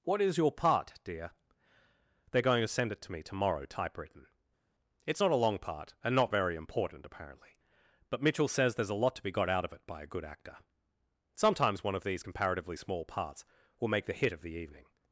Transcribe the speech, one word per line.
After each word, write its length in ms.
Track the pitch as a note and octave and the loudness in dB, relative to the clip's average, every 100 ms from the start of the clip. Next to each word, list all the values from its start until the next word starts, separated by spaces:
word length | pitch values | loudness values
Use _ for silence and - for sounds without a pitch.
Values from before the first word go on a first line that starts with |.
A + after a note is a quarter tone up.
'What 180 | - G#3 | 0 2
is 160 | G3 E3 | 2 4
your 140 | D#3 | 2
part, 420 | - E3+ A2 - - | 4 4 4 0 -14
dear?' 280 | - E2 E2+ _ _ _ _ _ _ _ _ _ _ | -10 -8 -8 _ _ _ _ _ _ _ _ _ _
'They're 100 | B2+ | 2
going 200 | C3 A#2+ | 4 4
to 60 | A2 | 2
send 240 | - A#2+ | 0 -2
it 100 | G#2 | -4
to 100 | - | -8
me 100 | E2+ | -10
tomorrow 440 | - G2 G2 D#2 C#2 | -6 0 2 2 -4
typewritten. 580 | - F2 - D#2 - - _ _ _ _ _ _ _ - | -4 -4 -6 -14 -16 -20 _ _ _ _ _ _ _ -8
It's 140 | D#3+ | 0
not 140 | G3 | 2
a 100 | C#3 | 4
long 160 | A2+ G2+ | 2 0
part, 360 | - D2+ - _ | -6 -8 -12 _
and 100 | A#2+ | 0
not 160 | B2+ A#2+ | 2 4
very 240 | G2+ F#2 | 4 2
important, 500 | E2 D#2+ - F2 D2 | 0 -4 -2 -2 -6
apparently; 540 | - - C#2+ C#2 - _ _ _ _ _ _ | -16 -14 -16 -16 -20 _ _ _ _ _ _
but 140 | A#2+ | 0
Mitchell 240 | D3 D3+ C#3+ | 2 2 0
says 300 | - B2+ A2+ | 4 2 2
there's 120 | G2+ | -2
a 140 | G#2 | 2
lot 140 | B2+ - | 0 0
to 60 | |
be 100 | G2+ | -4
got 180 | G2 F2+ | -2 0
out 140 | F#2 | 0
of 80 | E2+ | -2
it 120 | E2 | -8
by 160 | - D#2+ | -12 -12
a 120 | D2+ | -8
good 120 | F2+ | -8
actor; 340 | D#2 D2 - - _ _ _ _ _ _ _ | -8 -14 -16 -18 _ _ _ _ _ _ _
sometimes 480 | - G#3+ G3 B2 G2 | 0 2 4 2 2
one 140 | G2+ F#2+ | -2 -2
of 80 | |
these 180 | G2+ F#2 | -2 -4
comparatively 560 | - - G2 F2+ E2+ | -6 -2 0 0 -4
small 320 | D#2+ - F#2 D#2+ | -10 -6 -6 -4
parts 400 | - D#2+ C#2+ - _ _ _ | -6 -6 -10 -20 _ _ _
will 100 | A2+ | -2
make 160 | G#2 - | 0 -2
the 120 | - | 0
hit 120 | C3 | -2
of 100 | E2+ | -2
the 140 | E2 E2+ | -10 -8
evening.' 320 | D#2+ C#2+ - _ _ | -10 -14 -20 _ _